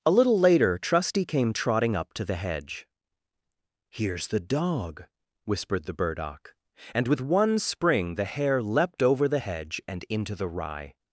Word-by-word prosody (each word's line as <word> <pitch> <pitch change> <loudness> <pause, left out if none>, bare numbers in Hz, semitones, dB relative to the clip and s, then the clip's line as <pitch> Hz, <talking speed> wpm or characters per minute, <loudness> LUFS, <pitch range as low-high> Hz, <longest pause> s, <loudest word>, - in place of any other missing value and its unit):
A - - +5
little 235 +3 +6
later 170 - +6
Trusty 180 +3 +1
came 130 -9 0
trotting 115 -1 +1
up - - -5
to - - -5
the 100 - -3
hedge. 80 -6 -6 1.0
"Here's 90 -7 -4
the 110 - 0
dog," 135 - -3 0.4
whispered - - -3
the - - -8
burdock, 80 -3 -5 0.4
and 120 +1 +1
with 145 0 +2
one 205 +10 +3
spring 130 - +1
the 100 - -2
hare 135 +3 0
leapt 135 +9 +1
over 135 +3 +4
the 145 0 0
hedge 85 - -6
and 90 -2 -8
into 105 -2 -4
the 95 - -4
rye. 80 -5 -8
110 Hz, 160 wpm, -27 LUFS, -, 1.0 s, little